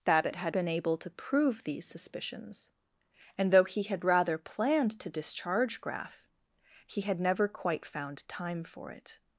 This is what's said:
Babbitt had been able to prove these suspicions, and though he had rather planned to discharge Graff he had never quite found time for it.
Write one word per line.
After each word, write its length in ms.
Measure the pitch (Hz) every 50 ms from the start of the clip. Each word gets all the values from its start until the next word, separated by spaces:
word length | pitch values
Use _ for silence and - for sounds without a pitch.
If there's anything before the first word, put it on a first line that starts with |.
| _
Babbitt 320 | - 165 160 156 139 -
had 200 | 170 185 170
been 160 | - 190 175 170
able 280 | 165 165 160 165 165 165
to 120 | - 180
prove 540 | _ - - - 269 285 302 277 220 - -
these 220 | 156 143 143 -
suspicions, 840 | - - - - - - - - - - - - 202 202 - - - _ _ _ _ _ _ _ _ _ _ - - _
and 160 | - 196 190
though 120 | 185 190 185
he 180 | - - 214
had 220 | 202 202 208 180 180
rather 340 | 185 180 180 175 175 160 160
planned 600 | _ - - - 214 269 311 311 262 214 220 -
to 100 | - -
discharge 720 | - 160 147 - - - - 175 180 214 254 247 - -
Graff 460 | - - - - - - - - _ _ _ _ _ _ _ _ _ _ - - _
he 140 | - - 208
had 180 | 196 202 190 170
never 280 | 180 180 185 190 208 202
quite 360 | 202 - - 175 165 - -
found 420 | - - 151 143 139 143 - - -
time 340 | - - 208 175 175 170
for 300 | 165 - - - - -
it. 280 | - - _ - - - _ _ _